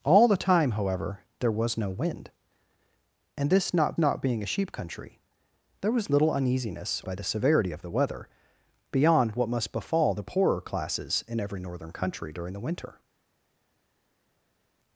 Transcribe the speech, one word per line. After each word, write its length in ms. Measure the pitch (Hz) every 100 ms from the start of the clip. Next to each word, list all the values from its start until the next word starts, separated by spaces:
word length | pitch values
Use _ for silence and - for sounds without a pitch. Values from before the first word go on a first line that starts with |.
All 240 | - 185 233
the 100 | 190
time, 340 | - 175 139
however, 500 | 107 98 92 90 101 _ _
there 100 | 120
was 260 | 107 117 -
no 140 | 101
wind; 400 | 95 165 - - _ _ _ _ _ _ _ _ _ _ -
and 140 | 143
this 200 | 190 -
not 240 | 160 147 -
not 260 | 151 -
being 220 | 135 117
a 100 | 101
sheep 200 | - 98
country, 480 | - 85 - - _ _ _ _ _ _ _
there 80 | 208
was 200 | 247 196
little 220 | 143 156
uneasiness 680 | 139 127 127 120 85 - -
by 100 | 98
the 80 | 92
severity 500 | 90 110 131 156 92
of 100 | -
the 100 | 87
weather, 360 | 107 139 - - _ _ _ _ _ _
beyond 460 | 135 151 160 117 107
what 140 | 113
must 220 | 120 -
befall 440 | 104 - 165 135 92
the 80 |
poorer 360 | 98 185 185 90
classes 640 | - 92 80 - 71 - -
in 120 | 113
every 200 | 101 95
northern 320 | 90 87 82
country 400 | - 92 - 80
during 220 | 78 87
the 120 | 98 120
winter. 340 | 175 - - _ _ _ _ _ _ _ _ _ _ _ _ _ _ _ _ _ _ _